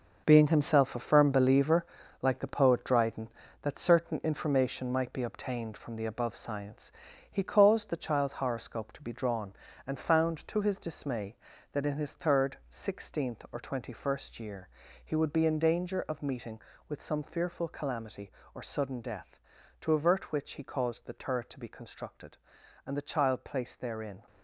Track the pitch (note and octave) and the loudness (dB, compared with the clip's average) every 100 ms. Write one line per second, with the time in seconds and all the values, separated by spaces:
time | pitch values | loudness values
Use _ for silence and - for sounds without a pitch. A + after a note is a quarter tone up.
0 | _ _ - D3+ D3+ D#3 - D3 C3 A#2+ | _ _ 6 8 8 4 6 6 2 -4
1 | - D3+ D3 C3 C3 C3+ C#3 E3 - - | 4 6 6 4 4 4 4 0 0 -20
2 | - _ C3 B2+ C3+ - C3+ A#2+ - A#2+ | -20 _ -2 -2 -6 4 4 4 2 2
3 | A2+ A2 A2+ - - - D3 - - E3+ | 2 -2 -12 -14 -20 -8 -6 0 4 4
4 | - D3+ E3 D3+ D3+ C#3 B2+ - B2+ B2+ | 4 -4 -2 -2 2 2 2 -2 -2 -2
5 | B2+ - A#2+ - - B2 A2+ G#2+ - A2+ | -4 -4 -6 -6 -6 -6 -6 -10 -10 -6
6 | A2 A2 A#2+ - - G#2 G2+ - - - | -6 -2 -4 -2 -4 -6 -8 -8 -8 -8
7 | - - - - F#3+ - G3+ A3 - E3 | -20 -20 -8 -6 2 6 8 6 0 -6
8 | - C#3+ C#3 - C3 A#2 - A#2 G#2+ - | -2 0 0 -2 -2 -2 -4 -6 -8 -10
9 | C3+ A#2+ B2+ A#2 G2 - - - - C#3 | -10 -4 -2 -2 -6 -14 -20 -14 -8 -8
10 | - D#3+ E3 D#3+ - A3 G3+ F#3+ F3 - | 2 2 2 -2 -4 -2 -2 -2 -6 -4
11 | D3 A#2 G2+ - - - _ C#3+ C#3+ C#3+ | -4 -4 -6 -12 -20 -20 _ -2 -2 -2
12 | D3 - E3 C#3 C3+ - - - - F#3 | -4 -2 2 4 2 -4 -12 -4 -4 -2
13 | - D#3 B2+ A2+ - A#2+ - C3 B2+ A#2+ | -2 -2 -4 -6 -10 -12 -6 -6 -6 -6
14 | C#3 C#3 - - G#2+ G2+ F2+ - - - | -4 -2 -6 -8 -8 -10 -14 -20 -20 -20
15 | - D#3 D#3 D#3+ D#3+ D#3 D#3+ E3+ F3+ F#3+ | -4 0 0 2 2 2 2 2 -2 -4
16 | - D3+ C#3+ B2+ A#2+ A2 - - _ D3 | -4 -4 -4 -4 -8 -12 -16 -20 _ -8
17 | - D3+ D3 E3+ F3 - E3 - C#3+ A#2+ | -4 -4 -4 -4 -4 -4 -6 -4 -4 -4
18 | A2+ - G2+ - - - - - C3 B2+ | -8 -10 -12 -14 -18 -8 -4 -2 -2 -4
19 | A#2 G2 - - _ - - _ - D#3 | -6 -8 -10 -20 _ -20 -20 _ 0 2
20 | D#3+ F#3+ - D3 - - - - B2 A#2 | 4 2 0 -6 -6 -12 -6 -2 -2 -4
21 | - A#2+ - B2+ A#2 - A#2+ - A#2+ - | -12 -10 -4 -4 -4 -12 -12 -12 -14 -10
22 | G#2+ _ D2+ - _ - - - - C#3 | -12 _ -20 -20 _ -20 -20 -16 -6 -6
23 | - E3 C3+ C3 - C#3 A#2+ - B2 A2 | -2 0 2 0 -4 -6 -4 -6 -6 -6
24 | G#2+ G2 _ _ | -8 -10 _ _